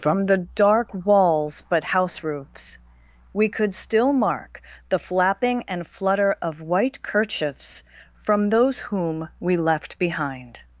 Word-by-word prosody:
From 190 +6 +1
the 195 -1 +4
dark 205 +1 +1
walls 165 -7 +3
but 165 -3 +2
house 185 -2 0
roofs 145 - -2 0.5
we 215 +2 +2
could 210 -2 -1
still 225 +8 +2
mark 195 - -1 0.3
the - - +2
flapping 195 +7 0
and 175 -2 -6
flutter 195 +3 0
of 165 -2 -5
white 185 - -1
kerchiefs 205 -10 +1 0.3
from 205 -1 +1
those 245 +4 +3
whom 165 -5 -4
we 180 0 0
left 160 -2 -1
behind. 140 -8 -4
185 Hz, 135 wpm, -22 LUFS, 160-210 Hz, 0.5 s, the